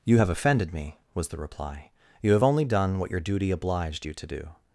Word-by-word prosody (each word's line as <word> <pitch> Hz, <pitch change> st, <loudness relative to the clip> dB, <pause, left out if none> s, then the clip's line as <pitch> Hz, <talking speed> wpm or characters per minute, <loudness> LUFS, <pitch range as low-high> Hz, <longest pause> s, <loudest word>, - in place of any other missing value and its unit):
"You 115 Hz, +1 st, +6 dB
have 110 Hz, -5 st, +6 dB
offended 105 Hz, -, +2 dB
me," 75 Hz, -1 st, -9 dB, 0.2 s
was -, -, -3 dB
the -, -, -10 dB
reply; 75 Hz, 0 st, -11 dB, 0.3 s
"you 105 Hz, -1 st, +5 dB
have 105 Hz, +5 st, +6 dB
only 145 Hz, +3 st, +5 dB
done 95 Hz, -6 st, +1 dB
what 90 Hz, -, -4 dB
your 90 Hz, -, -3 dB
duty 100 Hz, +2 st, -2 dB
obliged 85 Hz, -3 st, -3 dB
you 75 Hz, 0 st, -8 dB
to -, -, -12 dB
do." 80 Hz, +1 st, -11 dB
90 Hz, 230 wpm, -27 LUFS, 80-105 Hz, 0.3 s, You